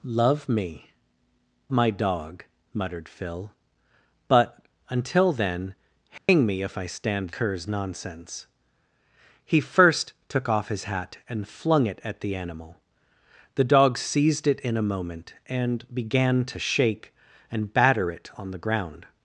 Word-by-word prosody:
"Love 130 +4 +1
me, 95 -9 -3 0.8
my 120 -3 +4
dog," 90 -6 -3 0.3
muttered 90 -5 -5
Phil; 90 +3 -10 0.7
"but, - - +5 0.3
until 175 +9 +3
then, 95 -5 -3 0.4
hang 170 -9 +4
me 95 -2 -1
if 95 - -7
I 95 - -5
stand 100 0 -4
cur's 95 -2 -3
nonsense." 95 -4 -7 1.0
He 155 - +4
first 175 +1 +5
took 130 -3 -2
off 105 -2 +1
his 100 -2 -5
hat 95 -4 -6
and 110 -4 -5
flung 155 0 +2
it 95 - -7
at 105 -2 -7
the 100 -1 -4
animal. 85 -3 -10 0.7
The 135 - +3
dog 135 -2 +6
seized 150 0 +1
it 140 - +3
in 120 -3 -2
a 110 - 0
moment, 90 -5 -5
and 120 -2 -2
began 125 +1 +2
to 130 - -9
shake 110 -6 0 0.4
and 105 -2 -4
batter 125 -8 +5
it 85 - -14
on 95 -2 -9
the 95 - -9
ground. 100 -6 -4
105 Hz, 140 wpm, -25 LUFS, 95-125 Hz, 1.0 s, dog